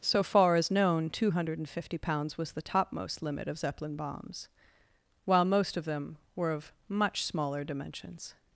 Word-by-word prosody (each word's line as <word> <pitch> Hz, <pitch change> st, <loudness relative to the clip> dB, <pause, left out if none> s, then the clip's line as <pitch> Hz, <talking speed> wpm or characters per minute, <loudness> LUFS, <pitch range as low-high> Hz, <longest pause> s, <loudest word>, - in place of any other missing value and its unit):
So 200 Hz, -, +4 dB
far 185 Hz, -4 st, +6 dB
as 165 Hz, +1 st, +3 dB
known 170 Hz, -5 st, +3 dB
two 220 Hz, +5 st, +2 dB
hundred 160 Hz, -3 st, -2 dB
fifty 170 Hz, +2 st, -6 dB
pounds 150 Hz, -1 st, -2 dB
was 165 Hz, -2 st, -5 dB
the 155 Hz, -, -6 dB
topmost 190 Hz, +4 st, -1 dB
limit 150 Hz, -3 st, -5 dB
of 155 Hz, -, -5 dB
Zeppelin 150 Hz, -1 st, -5 dB
bombs, 145 Hz, -1 st, -8 dB, 0.8 s
while 180 Hz, -2 st, +6 dB
most 195 Hz, 0 st, +2 dB
of 170 Hz, -, -4 dB
them 150 Hz, -1 st, -5 dB, 0.2 s
were 175 Hz, -2 st, 0 dB
of 155 Hz, -1 st, -5 dB, 0.2 s
much 205 Hz, 0 st, +1 dB
smaller 145 Hz, -3 st, -2 dB
dimensions. 140 Hz, -, -9 dB
160 Hz, 170 wpm, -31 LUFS, 150-180 Hz, 0.8 s, far